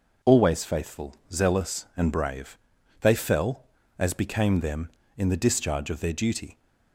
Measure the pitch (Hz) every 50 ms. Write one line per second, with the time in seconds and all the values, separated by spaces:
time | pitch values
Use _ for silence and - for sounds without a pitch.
0 | _ _ _ _ _ 127 131 123 107 87 82 - - - 90 78 76 - - -
1 | 73 69 - _ _ _ 87 82 95 92 90 95 92 - - - - _ _ -
2 | 85 80 76 82 73 69 67 65 69 - - _ _ _ _ _ _ _ _ _
3 | - 110 110 - - - 95 78 87 120 135 - _ _ _ _ _ _ _ -
4 | 95 87 - - 104 - - 113 107 104 98 87 78 78 73 78 82 80 _ _
5 | _ _ _ - 98 92 95 85 117 120 - - - 90 73 71 71 - 82 78
6 | - 85 80 - 110 113 113 - 80 71 - _ _ _ _ _ _ _